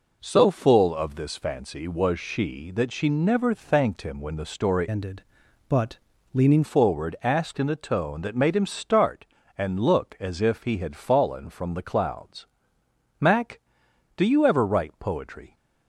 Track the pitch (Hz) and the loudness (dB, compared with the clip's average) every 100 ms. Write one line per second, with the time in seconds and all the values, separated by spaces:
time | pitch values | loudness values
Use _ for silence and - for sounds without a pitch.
0 | _ _ - 185 208 - 139 117 90 76 | _ _ 0 4 4 4 6 6 6 0
1 | 80 73 76 - 80 67 67 - 85 82 | -6 -6 -10 -6 -6 -8 -12 -10 -6 0
2 | 92 87 - - 87 65 82 95 123 - | 0 0 -4 -4 -4 -6 -8 -4 -4 -2
3 | 151 147 170 240 240 220 - 147 123 90 | -2 0 0 0 -2 -4 0 2 2 -2
4 | 82 71 73 78 76 - 104 92 87 104 | -10 -8 -8 -8 -10 -2 0 0 -2 -6
5 | 98 95 _ _ _ _ _ 131 113 - | -8 -12 _ _ _ _ _ -2 -2 -8
6 | _ _ _ 131 135 151 147 147 110 76 | _ _ _ 2 4 4 4 4 4 2
7 | 80 85 120 151 165 - 139 151 - 107 | -6 -4 -2 -2 -4 -6 -4 -6 -4 -4
8 | 76 76 101 120 147 190 196 - - 220 | -2 -6 -6 0 2 2 -2 -6 0 2
9 | 160 - - _ _ - 98 92 123 180 | 2 -4 -20 _ _ -6 -4 0 2 2
10 | - - 95 87 110 107 123 107 80 73 | 0 -10 -8 0 0 0 -4 -4 -6 -10
11 | - 135 98 67 73 - 87 87 - 117 | 0 2 2 -4 -14 -8 -6 -6 -4 -2
12 | 80 58 - - - _ _ _ _ _ | -2 -6 -16 -20 -20 _ _ _ _ _
13 | _ _ 151 226 233 - _ _ _ _ | _ _ 2 2 -2 -16 _ _ _ _
14 | _ - 202 294 294 151 107 101 78 _ | _ -2 2 4 4 4 2 0 -2 _
15 | - 78 67 - - _ _ _ | -6 -6 -8 -18 -20 _ _ _